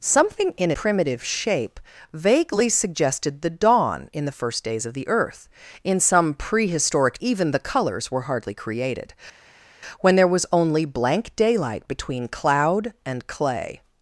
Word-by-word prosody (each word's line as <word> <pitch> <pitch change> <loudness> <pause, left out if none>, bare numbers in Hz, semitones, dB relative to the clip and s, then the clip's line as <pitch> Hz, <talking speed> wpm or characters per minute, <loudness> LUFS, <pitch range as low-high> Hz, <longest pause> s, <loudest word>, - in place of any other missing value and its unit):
Something 405 -3 +3
in 180 -3 +1
primitive 170 - -1
shape - - -2 0.4
vaguely 230 - +2
suggested 150 -7 0
the 170 - -1
dawn 220 +8 +2
in 150 -2 -6
the 140 - -4
first 120 -3 -5
days 110 0 -4
of 115 - -9
the 135 -1 -8
earth, 230 +1 -2 0.4
in 190 -1 0
some 170 -5 +5
prehistoric 160 - +1
even 190 -11 -1
the 140 - 0
colors 120 - -2
were 130 0 -3
hardly 125 -7 -5
created, 120 +4 -6 0.8
when 185 -1 +5
there 185 -1 +7
was 180 -1 +1
only 160 -2 +3
blank 135 - -2
daylight 225 +1 0
between 125 -4 -6
cloud 165 - +1
and 130 -3 -8
clay. - - -4
160 Hz, 145 wpm, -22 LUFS, 130-205 Hz, 0.8 s, there